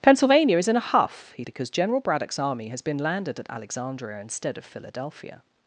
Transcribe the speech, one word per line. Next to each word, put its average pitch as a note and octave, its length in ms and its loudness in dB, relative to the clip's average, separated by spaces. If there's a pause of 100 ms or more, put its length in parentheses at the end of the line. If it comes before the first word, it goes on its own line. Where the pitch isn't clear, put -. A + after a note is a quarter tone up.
"Pennsylvania C4+ 540 8
is F#3 100 2
in A3+ 80 2
a A#3+ 120 0
huff," - 500 0
he B2 80 -10
"because - 260 -8
General A3 280 0
Braddock's D#3+ 380 -4
army B2+ 320 -4
has B2+ 140 -12
been D3 160 -4
landed D#3+ 400 -4
at A#2+ 100 -14
Alexandria A#2+ 720 -10
instead A#2+ 380 -10
of - 80 -18
Philadelphia. - 720 -12 (260)